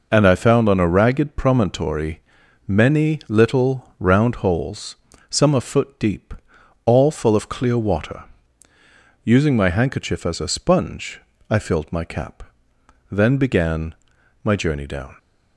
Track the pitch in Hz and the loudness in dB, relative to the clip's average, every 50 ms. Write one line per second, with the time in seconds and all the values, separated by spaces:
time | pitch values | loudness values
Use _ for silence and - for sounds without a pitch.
0 | _ _ - 110 104 92 92 - - 117 117 120 113 104 98 95 90 85 87 95 | _ _ 2 4 6 4 4 4 4 2 4 4 4 2 2 2 2 2 4 4
1 | 107 123 131 143 151 151 _ - - 135 131 127 107 85 - - 85 78 78 76 | 2 2 2 0 -4 -4 _ -4 -2 0 2 2 0 -2 -4 -6 -6 -4 -4 -4
2 | 78 78 80 _ _ _ _ _ _ _ _ _ _ - 95 101 113 135 151 151 | -6 -6 -8 _ _ _ _ _ _ _ _ _ _ -2 2 4 4 4 4 2
3 | 156 156 156 143 - - 107 107 113 113 - 131 123 131 135 127 - _ _ _ | 0 0 -2 -4 -6 -2 2 2 4 4 2 -2 0 -2 -4 -6 -12 _ _ _
4 | - 90 92 101 113 123 117 - - 98 87 80 69 78 101 - - - - _ | 2 2 4 4 2 0 -2 -2 -2 -2 -2 -2 -4 -8 -12 -14 -16 -18 -18 _
5 | _ _ - _ _ _ - - 143 147 147 123 - - - 139 131 - _ _ | _ _ -20 _ _ _ 0 2 2 2 2 0 -4 0 -2 -2 -2 -2 _ _
6 | - 107 92 - _ _ - - _ _ _ _ _ _ _ _ _ - 117 131 | -2 -2 -2 -4 _ _ -20 -20 _ _ _ _ _ _ _ _ _ 2 4 4
7 | 135 151 156 - - 120 107 104 - _ - - 131 123 120 120 110 104 90 80 | 4 2 0 0 0 0 0 0 -2 _ -8 -4 -4 -2 -2 -2 -2 -2 -2 -4
8 | - - - - - - - _ _ _ _ _ _ _ _ _ _ _ _ _ | -4 -12 -16 -16 -18 -20 -20 _ _ _ _ _ _ _ _ _ _ _ _ _
9 | _ _ _ _ _ 110 117 135 147 151 131 110 95 92 85 110 123 139 - - | _ _ _ _ _ 2 4 4 4 2 2 2 2 2 2 0 0 0 -2 -6
10 | - - 95 - - 90 82 - 78 85 - - _ - 180 180 92 80 78 - | -6 -6 -6 -4 -4 -6 -4 -4 -6 -6 -8 -4 _ 0 2 2 0 -6 -10 -14
11 | - - - - _ _ _ _ _ _ 110 107 - - 98 80 78 - - 85 | -14 -16 -16 -18 _ _ _ _ _ _ -2 -2 -2 -2 -4 -4 -4 -6 -8 -8
12 | 82 _ - - - - _ _ - - _ _ _ _ _ _ _ _ _ _ | -8 _ -8 -10 -10 -10 _ _ -20 -20 _ _ _ _ _ _ _ _ _ _
13 | _ _ 98 98 104 120 139 135 139 123 - 92 82 82 80 80 80 80 - _ | _ _ -2 0 2 2 2 0 0 0 0 0 0 0 -2 -4 -6 -8 -12 _
14 | _ _ _ _ _ _ _ _ _ 110 104 - - 85 76 71 71 69 76 69 | _ _ _ _ _ _ _ _ _ -2 -2 -2 -2 -4 -4 -4 -8 -10 -10 -12
15 | 67 65 - - _ _ _ _ _ _ _ | -12 -14 -20 -20 _ _ _ _ _ _ _